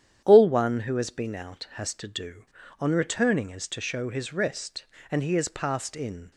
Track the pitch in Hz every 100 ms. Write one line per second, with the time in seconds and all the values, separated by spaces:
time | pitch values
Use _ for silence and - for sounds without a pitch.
0 | _ _ - 208 208 127 117 120 110 127
1 | 117 - 113 98 90 92 - - 104 -
2 | 107 104 87 92 _ - - - 143 165
3 | 156 - 247 180 98 92 - - - 127
4 | 123 127 120 156 208 - - - _ -
5 | - 151 143 175 151 - 143 135 - 156
6 | 123 87 87